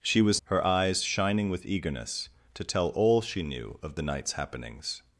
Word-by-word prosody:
She 110 - +5
was 105 -1 +5
her 95 - +1
eyes 95 0 +3
shining 100 +2 +1
with 90 -1 -4
eagerness 70 -10 -4 0.2
to - - -8
tell 90 -1 0
all 115 +2 +5
she 110 -4 -4
knew 70 -6 -8
of - - -10
the - - -4
night's 70 -2 -2
happenings. - - -7
95 Hz, 185 wpm, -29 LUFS, 85-105 Hz, 0.2 s, She